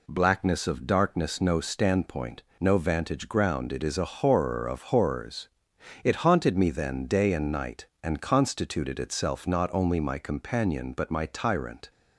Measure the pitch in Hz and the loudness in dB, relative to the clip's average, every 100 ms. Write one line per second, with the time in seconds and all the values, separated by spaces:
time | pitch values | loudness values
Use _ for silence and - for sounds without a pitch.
0 | - 80 90 95 95 85 - 67 65 95 | -6 2 4 4 2 0 -2 -4 0 2
1 | 98 92 78 - 92 82 - - 101 95 | 2 0 -4 0 2 2 -2 0 2 2
2 | 82 69 60 - _ _ 92 98 80 82 | 0 -6 -8 -10 _ _ 2 2 2 0
3 | 82 76 - 110 98 67 64 65 76 80 | -2 -8 -2 2 2 0 -4 -2 -2 -2
4 | 85 - 139 117 65 60 60 64 - 127 | -4 0 4 4 2 -2 -4 -6 2 2
5 | 87 62 57 - - _ _ _ - - | 2 0 -8 -14 -16 _ _ _ -20 -4
6 | 123 - 160 175 147 92 90 71 69 67 | -2 2 4 6 4 4 2 2 -4 -4
7 | 65 98 101 82 73 73 64 - - _ | 0 2 4 2 0 -2 -4 -10 -20 _
8 | 82 76 - 131 131 - 85 - 67 67 | -4 -4 2 2 2 -2 -4 -4 -4 -4
9 | 65 - 80 67 - 87 90 95 90 87 | -6 -4 -4 -2 -2 0 0 0 2 2
10 | 71 71 - 71 - 120 104 69 64 65 | 0 -4 -6 -8 -4 -2 0 -2 -6 -6
11 | 78 80 80 - 120 92 58 57 - _ | -4 -2 -4 -4 -2 -2 -4 -12 -20 _
12 | _ | _